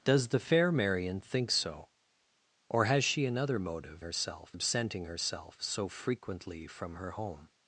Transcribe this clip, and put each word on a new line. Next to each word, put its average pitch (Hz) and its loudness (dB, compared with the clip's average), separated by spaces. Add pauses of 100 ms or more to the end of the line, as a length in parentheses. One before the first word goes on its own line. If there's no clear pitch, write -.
Does 135 6
the 131 2
fair 170 4
Marian 95 2
think 127 0
so? - -2 (800)
Or 113 6
has 135 4
she 139 0
another 123 0
motive 82 -6
herself - -8
absenting 104 -2
herself - -6
so 98 -4
frequently 90 -6
from 85 -8
her 90 -6
home? 82 -8 (180)